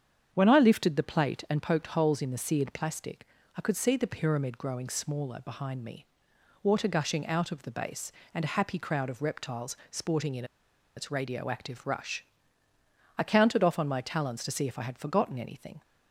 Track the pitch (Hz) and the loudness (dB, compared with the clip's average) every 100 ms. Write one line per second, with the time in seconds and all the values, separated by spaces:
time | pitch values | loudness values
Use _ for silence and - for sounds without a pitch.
0 | _ _ _ - 196 294 226 220 170 147 | _ _ _ 4 8 10 10 8 4 0
1 | - - 135 113 - 147 - 160 - 165 | 0 0 0 -2 -2 -2 2 0 0 2
2 | 156 147 135 123 - 156 135 - 160 - | 2 2 -2 -4 -2 0 0 -2 -6 -6
3 | - - - _ _ - - 196 - 262 | -12 -14 -20 _ _ -4 -2 2 2 2
4 | 220 - 156 151 131 120 139 127 127 - | 0 0 0 0 -2 -4 -6 -6 -6 -6
5 | - 147 139 113 127 117 135 131 113 - | -4 -4 -4 -8 -10 -8 -6 -6 -10 -14
6 | _ _ _ _ _ _ 202 208 208 165 | _ _ _ _ _ _ 2 2 2 0
7 | 139 160 - 165 170 156 - 120 - - | 0 -4 -2 -2 -2 -6 -8 -8 -8 -10
8 | - - - - 156 - - 180 - 147 | -14 -16 -10 -6 -2 0 0 -4 -2 -2
9 | 131 120 151 - - 120 120 - - - | -2 -4 -4 -4 -8 -8 -8 -12 -10 -8
10 | - 160 147 127 123 _ _ _ _ - | -2 0 -2 -6 -10 _ _ _ _ -16
11 | - 139 131 123 127 123 - 120 139 131 | -6 -4 -4 -6 -4 -6 -6 -10 -6 -6
12 | - - _ _ _ _ _ _ _ _ | -6 -10 _ _ _ _ _ _ _ _
13 | _ - 233 214 220 220 180 170 147 131 | _ -6 4 6 6 6 4 2 -2 -4
14 | - 160 139 117 - - 139 - 120 127 | -2 -2 -2 -4 -8 -4 -4 -4 -8 -8
15 | - 196 - 123 113 - - 156 _ _ | 0 0 0 -4 -10 -12 -16 -18 _ _
16 | _ | _